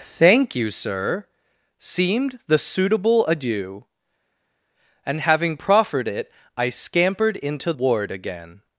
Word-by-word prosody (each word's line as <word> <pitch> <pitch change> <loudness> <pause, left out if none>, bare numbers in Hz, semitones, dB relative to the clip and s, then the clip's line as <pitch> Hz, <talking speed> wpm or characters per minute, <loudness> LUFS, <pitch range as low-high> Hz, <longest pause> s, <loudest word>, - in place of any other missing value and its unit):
"Thank 220 - +4
you, 115 -3 -2
Sir," 95 - -3 0.5
seemed 240 +9 0
the 155 -1 +4
suitable 220 +7 +3
adieu, 110 - -4 1.2
and 145 +3 -4
having 160 0 +2
proffered 195 - +1
it 100 - -6 0.2
I 120 0 -2
scampered 190 - +2
into 150 +3 -4
ward 125 -8 -1
again. 90 -1 -11
155 Hz, 110 wpm, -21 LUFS, 120-195 Hz, 1.2 s, Thank